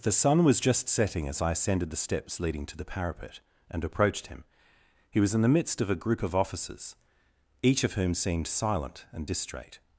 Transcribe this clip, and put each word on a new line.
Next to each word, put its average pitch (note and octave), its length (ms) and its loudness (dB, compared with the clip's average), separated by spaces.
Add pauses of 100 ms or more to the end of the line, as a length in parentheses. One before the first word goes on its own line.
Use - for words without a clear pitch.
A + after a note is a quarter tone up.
The A2 100 0
sun D3+ 320 4
was C#3+ 160 6
just - 300 0
setting F#2+ 380 0
as C#2 160 -4
I E2 80 2
ascended F2 400 0
the D#2 60 -6
steps - 420 -6
leading D2+ 280 -2
to - 100 -14
the D#2+ 80 -10
parapet E2+ 540 -8 (300)
and E2 140 -4
approached G2 440 0
him. C2+ 180 -14 (680)
He A2+ 80 2
was G2+ 160 4
in A2+ 60 4
the A#2+ 140 6
midst - 240 0
of G2+ 120 0
a G2 40 2
group A2 280 -2
of F2 100 -2
officers, - 640 -4 (680)
each C3 220 4
of A2 100 -2
whom F2+ 220 0
seemed E2+ 320 -2
silent F#2+ 640 -4
and D2+ 160 -8
distrait. - 540 -8 (200)